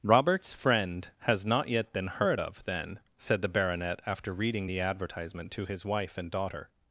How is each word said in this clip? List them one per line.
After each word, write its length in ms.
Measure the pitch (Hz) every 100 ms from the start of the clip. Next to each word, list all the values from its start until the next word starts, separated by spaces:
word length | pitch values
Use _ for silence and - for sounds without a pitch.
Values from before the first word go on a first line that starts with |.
"Robert's 480 | 104 117 151 190 -
friend 560 | - 131 113 92 87 - _
has 260 | - 104
not 240 | 104 120 139
yet 240 | 117 107
been 140 | 98 92
heard 340 | - 185 143
of, 240 | 78 -
then," 380 | - 90 80 87 _ _
said 240 | - 107
the 100 | 95
baronet, 500 | 101 92 87 87 -
after 280 | - 95 -
reading 360 | 92 113 113 95
the 120 | 92
advertisement 720 | 92 95 90 - 85 87 85
to 120 | -
his 200 | 95 98
wife 340 | 104 104 95 -
and 100 | 87
daughter. 400 | 95 95 80 - _ _